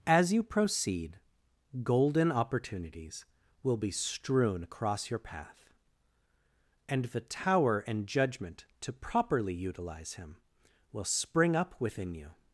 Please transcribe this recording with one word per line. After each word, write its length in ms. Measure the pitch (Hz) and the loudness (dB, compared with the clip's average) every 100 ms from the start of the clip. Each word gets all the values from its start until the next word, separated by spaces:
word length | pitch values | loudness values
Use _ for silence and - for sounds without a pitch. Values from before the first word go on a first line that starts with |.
| - | 6
As 260 | 165 175 | 4 6
you 80 | 220 | 2
proceed, 760 | 226 - 208 - - 90 80 85 _ _ _ _ _ 127 | 2 0 2 0 -2 -4 -6 -12 _ _ _ _ _ -4
golden 480 | 120 123 143 151 165 | 2 4 6 4 4
opportunities 920 | 123 117 127 - 95 82 82 78 - - _ _ _ | 2 2 -2 -4 -8 -8 -10 -14 -16 -18 _ _ _
will 140 | 135 113 | -2 0
be 140 | 104 | -2
strewn 720 | - - - - 131 117 90 | -2 -6 -6 0 2 4 0
across 500 | 85 - 107 104 - | -6 -4 -2 -2 -4
your 80 | 113 | -6
path, 500 | - 80 76 - _ _ _ _ _ _ _ _ _ _ _ _ - | -8 -14 -14 -20 _ _ _ _ _ _ _ _ _ _ _ _ -2
and 180 | 135 | -2
the 160 | 123 120 | -2 -6
tower 640 | - - 190 190 131 104 110 | -6 -4 2 4 4 2 0
and 200 | 107 101 | -4 0
judgment 600 | 139 135 - 87 - - _ | 0 0 -2 -10 -12 -20 _
to 120 | - | -12
properly 600 | 127 - 233 240 131 98 | -10 -2 0 2 0 0
utilize 600 | 87 92 90 87 80 80 | -2 -4 -6 -10 -10 -12
him 240 | - 80 80 _ _ _ _ _ | -14 -14 -18 _ _ _ _ _
will 120 | 104 | -8
spring 500 | 95 - - 165 170 | -4 -4 0 2 4
up 200 | 165 180 - | 4 0 -2
within 360 | 117 - 90 | -4 -4 -8
you. 200 | 82 76 - _ | -8 -12 -20 _